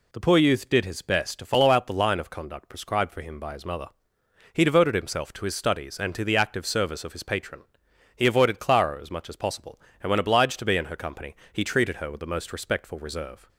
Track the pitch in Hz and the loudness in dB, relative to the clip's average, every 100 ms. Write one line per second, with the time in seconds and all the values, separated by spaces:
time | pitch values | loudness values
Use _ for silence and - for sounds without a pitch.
0 | _ - 165 175 147 131 - 131 92 82 | _ -2 4 6 6 4 2 2 2 -10
1 | - 92 - - 95 127 135 127 - 95 | -2 0 0 -10 0 4 6 6 2 0
2 | 107 95 - - 76 76 _ - - 104 | 2 0 -4 -10 -12 -14 _ -16 -4 -2
3 | 95 - 80 76 76 71 87 85 67 _ | -2 -6 -12 -10 -10 -10 -8 -8 -8 _
4 | _ _ _ _ - - 160 156 160 101 | _ _ _ _ -8 0 4 4 4 0
5 | 82 85 76 - 98 - 117 92 67 - | -2 -6 -8 -6 -6 -2 -2 -2 -4 -6
6 | 98 90 107 107 107 95 - 113 92 78 | -6 -4 0 2 2 -2 -4 -2 -2 -4
7 | 85 - - 101 - - _ _ _ _ | -10 -12 -6 -6 -6 -18 _ _ _ _
8 | _ _ 123 120 123 104 - 123 80 71 | _ _ 2 6 4 2 2 4 4 -2
9 | 78 82 - - 101 - - - _ _ | -8 -10 -10 -6 -4 -6 -14 -20 _ _
10 | 95 104 98 113 131 - 107 92 78 80 | 0 0 4 4 4 0 0 0 -2 -8
11 | 80 69 73 - - - 101 131 107 80 | -10 -10 -14 -16 -10 -4 -2 0 0 -4
12 | 76 73 80 85 - - - 101 - 82 | -8 -8 -6 -6 -6 -12 -4 -6 -6 -12
13 | 76 80 67 - _ | -8 -8 -10 -14 _